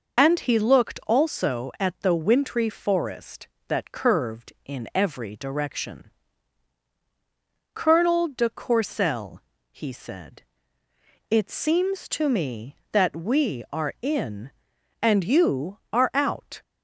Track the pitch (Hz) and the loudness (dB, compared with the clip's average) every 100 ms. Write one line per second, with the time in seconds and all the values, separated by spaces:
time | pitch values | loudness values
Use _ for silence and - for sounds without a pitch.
0 | _ - 302 339 - 226 220 262 226 - | _ 4 6 4 2 2 4 4 4 -6
1 | - 240 311 - 160 123 127 - 190 - | 0 2 2 0 -2 -2 -6 -4 -4 0
2 | 196 170 160 254 269 233 226 - - 190 | 0 2 4 2 2 -2 -2 -4 -2 0
3 | 117 95 - - - _ _ 143 - - | 0 -6 -14 -20 -20 _ _ -4 -4 0
4 | 254 185 120 117 - - - 139 113 180 | 2 2 0 -6 -14 -20 -10 -8 -4 -2
5 | 196 135 110 107 135 139 143 - - 76 | -2 -2 -8 -6 -6 -4 -4 -6 -10 -12
6 | - _ _ _ _ _ _ _ _ _ | -18 _ _ _ _ _ _ _ _ _
7 | _ _ _ _ _ _ _ - - 330 | _ _ _ _ _ _ _ -2 4 4
8 | 349 339 339 262 233 - - 233 208 - | 4 2 0 -2 -4 -4 0 0 0 0
9 | 175 120 101 - _ _ _ - 143 123 | 0 0 -6 -14 _ _ _ -10 -8 -8
10 | - 95 78 - _ _ _ _ _ _ | -10 -12 -12 -18 _ _ _ _ _ _
11 | _ _ _ 220 202 - - 339 370 381 | _ _ _ 0 0 -6 0 0 0 -4
12 | - - 302 226 143 113 120 - _ 214 | -6 -2 0 2 0 -4 -10 -14 _ 0
13 | 185 175 170 285 262 127 - 160 151 - | 0 0 -2 0 0 -4 -6 -4 -4 -4
14 | 269 302 131 101 127 _ _ _ _ _ | -4 -2 -4 -6 -12 _ _ _ _ _
15 | 226 208 170 294 302 131 165 202 _ 233 | 2 2 2 2 2 0 -4 -10 _ -2
16 | 254 269 269 123 _ - _ _ | 0 0 -2 -4 _ -20 _ _